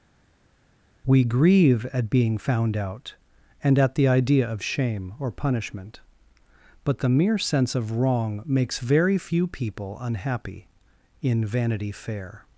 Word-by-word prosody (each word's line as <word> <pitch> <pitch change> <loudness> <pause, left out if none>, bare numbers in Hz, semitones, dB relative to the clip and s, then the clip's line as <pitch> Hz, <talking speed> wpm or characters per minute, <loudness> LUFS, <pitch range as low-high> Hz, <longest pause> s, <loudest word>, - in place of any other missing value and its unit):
We 130 -1 +6
grieve 130 - +5
at 125 -5 -2
being 115 -3 +2
found 115 -2 -1
out 100 +2 -7 0.5
and 140 -1 +4
at 135 -2 +3
the 135 -1 +3
idea 130 -1 +3
of 110 -3 -7
shame 105 -8 -3
or 130 -3 -3
punishment, 110 -5 -5 0.8
but 140 - -1
the 130 - -1
mere 175 - +3
sense 135 -10 0
of 115 -3 -3
wrong 115 -3 -1
makes 130 -3 -1
very 160 +10 +3
few 175 -1 -1
people 105 - -8
unhappy 120 0 -6 0.6
in 115 -4 0
Vanity 110 -2 -2
Fair. 100 -3 -11
125 Hz, 135 wpm, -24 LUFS, 110-135 Hz, 0.8 s, We